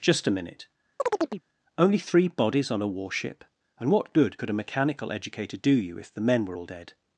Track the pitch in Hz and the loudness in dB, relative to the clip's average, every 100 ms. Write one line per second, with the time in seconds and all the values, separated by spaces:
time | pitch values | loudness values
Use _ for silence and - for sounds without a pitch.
0 | - 165 143 95 85 - - _ _ - | 2 2 0 -2 -6 -14 -20 _ _ -6
1 | 494 415 320 202 _ _ _ - 185 208 | -4 -2 -4 -6 _ _ _ 2 4 4
2 | - 175 180 - 110 135 131 107 104 95 | 4 4 4 0 0 0 0 -2 -2 -4
3 | 95 - - - - _ _ _ 120 208 | -6 -6 -8 -12 -20 _ _ _ 0 2
4 | - 160 139 - 113 104 104 135 143 139 | 4 4 4 2 -4 -4 -2 -2 0 -2
5 | 110 104 104 - 101 101 139 135 90 85 | -6 -8 -8 -10 -10 -2 2 4 2 -10
6 | - - 113 123 95 90 87 90 85 _ | -14 -4 0 2 0 -6 -10 -14 -16 _
7 | _ | _